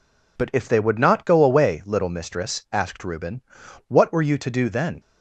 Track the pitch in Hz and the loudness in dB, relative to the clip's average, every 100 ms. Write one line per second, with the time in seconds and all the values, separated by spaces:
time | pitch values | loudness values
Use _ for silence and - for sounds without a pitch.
0 | _ _ _ - 123 127 - 113 107 107 | _ _ _ -6 -2 -2 0 0 2 2
1 | 147 214 - 170 139 135 131 78 101 104 | 2 2 2 4 6 4 2 -2 -4 -4
2 | 90 87 82 87 92 - _ 107 92 - | -2 -6 -8 -8 -8 -10 _ -4 -4 -8
3 | 92 82 85 123 _ - - - _ 131 | -10 -8 -8 -10 _ -20 -20 -20 _ 4
4 | - 165 147 143 135 123 120 110 170 73 | 4 2 0 -2 -2 -2 -2 -2 -6 -8
5 | _ _ | _ _